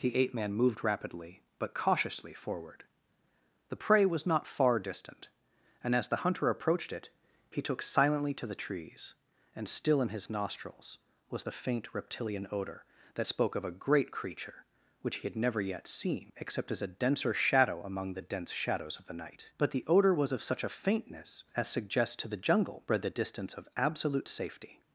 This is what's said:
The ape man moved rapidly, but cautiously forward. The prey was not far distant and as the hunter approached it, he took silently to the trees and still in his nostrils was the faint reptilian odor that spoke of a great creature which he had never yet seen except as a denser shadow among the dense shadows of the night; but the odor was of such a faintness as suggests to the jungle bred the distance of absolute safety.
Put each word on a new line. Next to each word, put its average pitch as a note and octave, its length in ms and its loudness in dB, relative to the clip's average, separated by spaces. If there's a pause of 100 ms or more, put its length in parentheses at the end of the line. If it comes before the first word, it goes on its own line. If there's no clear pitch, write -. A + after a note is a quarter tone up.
The B2 140 0
ape C3 180 2
man G#2+ 200 -2
moved A#2 300 2
rapidly, F2+ 600 -4 (160)
but - 160 -2
cautiously - 580 0
forward. E2+ 520 -8 (840)
The - 60 -4
prey G#3 320 6
was E3 180 0
not E3 220 2
far B2 320 4
distant - 500 -8 (540)
and B2 120 2
as A#2+ 120 0
the - 160 0
hunter E3+ 260 2
approached - 420 0
it, F2 180 -8 (400)
he - 120 -4
took C3+ 200 -2
silently C#3+ 540 4
to - 100 -8
the G#2 160 -6
trees - 520 -8 (420)
and G#2+ 140 -2
still D3+ 320 4
in A#2 80 2
his G2 180 -4
nostrils - 720 -6 (320)
was A#2 140 -4
the - 100 -4
faint - 420 -4
reptilian G#2 560 -4
odor F2+ 360 -4 (300)
that A2+ 120 0
spoke - 300 2
of G2 100 -2
a F#2 160 -6
great C#3 300 4
creature - 540 -8 (360)
which - 160 -4
he - 100 -6
had F#2 80 -4
never A2 280 2
yet F#2+ 240 -4
seen - 500 0
except - 340 -4
as G#2 120 0
a F#2 100 -4
denser B2+ 400 2
shadow G#2+ 480 4
among F#2+ 320 -4
the F2+ 160 -8
dense F2+ 220 -4
shadows E2+ 480 -2
of - 80 -20
the E2+ 100 -8
night; D#2+ 400 -12
but D3 140 2
the - 160 -2
odor F#3 260 6
was C#3+ 180 2
of B2 120 -2
such - 200 -2
a - 140 -4
faintness - 680 -2 (120)
as A#2 120 0
suggests A2+ 480 0
to - 120 -6
the G#2 100 -4
jungle E3+ 480 2
bred G#2 160 2
the F#2+ 80 0
distance G2 460 -2
of - 240 -12
absolute C#3+ 500 0
safety. - 540 -6 (140)